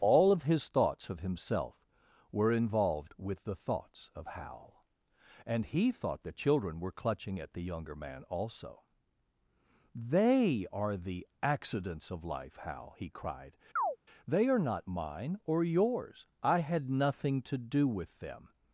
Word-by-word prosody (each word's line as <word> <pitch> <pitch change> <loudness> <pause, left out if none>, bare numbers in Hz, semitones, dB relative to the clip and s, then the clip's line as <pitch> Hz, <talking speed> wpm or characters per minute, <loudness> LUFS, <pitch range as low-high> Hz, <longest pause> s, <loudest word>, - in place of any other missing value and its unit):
All 195 +2 +9
of 185 -6 +4
his 160 -1 +3
thoughts - - +2
of 95 - -8
himself 90 -1 -3 0.5
were 105 +2 +4
involved 105 -10 +2
with 95 0 -6
the - - -4
thoughts - - -5
of - - -11
Hal - - -13 0.6
and 115 -1 -1
he 205 +12 +3
thought 240 - -5
the - - -9
children 135 - +2
were 95 +2 -5
clutching 95 +3 -3
at - - -11
the 85 - -7
younger 80 -4 -7
man 75 -3 -10
also. 105 +2 -7 1.1
"They 175 - +4
are 105 +1 -1
the 90 -1 -7
accidents 100 - -2
of 85 -3 -7
life, 85 - -7
Hal," - - -10
he - - -8
cried. - - -9 0.7
"They 210 +10 +4
are 260 -2 +5
not 140 - 0
mine 90 - -5
or 160 +1 +2
yours. 195 +9 +1 0.2
I 175 - +6
had 165 -4 -1
nothing 135 0 +2
to 140 +3 -4
do 140 +4 +2
with 95 -9 -5
them." - - -13
115 Hz, 150 wpm, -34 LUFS, -, 1.1 s, All